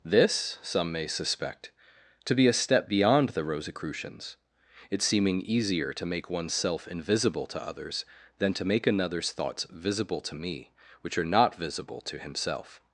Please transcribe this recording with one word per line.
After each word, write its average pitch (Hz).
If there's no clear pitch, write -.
This 107
some 85
may 80
suspect -
to 131
be 127
a 117
step -
beyond 110
the 82
Rosicrucians; 76
it 101
seeming 95
easier 98
to -
make 87
one's 85
self 85
invisible 87
to -
others, 76
than 98
to -
make 101
another's 90
thoughts -
visible 87
to -
me, 78
which -
are 85
not 107
visible 73
to -
himself. 69